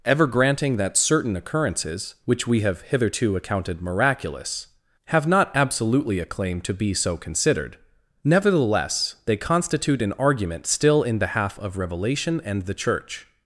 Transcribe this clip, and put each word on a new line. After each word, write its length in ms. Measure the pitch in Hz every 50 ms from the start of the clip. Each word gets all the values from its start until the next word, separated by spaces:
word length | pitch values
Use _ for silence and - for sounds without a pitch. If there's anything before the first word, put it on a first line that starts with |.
| _
Ever 220 | 113 139 151 165
granting 520 | 135 117 123 127 135 143 - 151 139 127
that 200 | 101 98 95 -
certain 380 | - - - 156 156 - 120 98
occurrences, 800 | 87 - - - 156 156 110 85 - - 76 82 101 - - - _ _
which 220 | - 123 - -
we 140 | 120 120 113
have 200 | 104 101 90 -
hitherto 540 | - - - 127 120 101 - - 123 107 95
accounted 480 | 90 - - 104 95 90 - 90 82 87
miraculous, 880 | 87 90 98 123 139 131 - - 80 71 65 64 - - - - _ _ _ _ _ _ _ _
have 200 | - - 160 147
not 240 | 160 185 196 180 - -
absolutely 640 | 135 143 131 - - 117 113 120 143 147 117 98
a 80 | 90 80
claim 340 | - - - 98 92 90 87
to 120 | - - 101
be 220 | 95 110 104 95
so 220 | - - 95 85
considered, 600 | 80 - - 78 - - 156 131 80 67 60 - _ - _ _ _ _ _ _ _ _
nevertheless 920 | 143 165 196 196 208 185 160 127 104 104 92 69 67 - - - - - _ _
they 120 | - 107
constitute 640 | 101 - - 165 175 170 - - 147 - - 139 123
an 120 | 113 101 -
argument 520 | - 131 143 143 113 101 85 82 82 -
still 380 | - - - - 147 151 151 117
in 160 | 120 113 107
behalf 400 | 101 - - 113 101 98 - -
of 180 | 104 101 92
Revelation 640 | 95 92 85 90 85 95 117 139 139 - 170 165 165 -
and 200 | 104 101 101 90
the 100 | 95 95
Church. 540 | - - 123 104 76 - - - - - _ _ _ _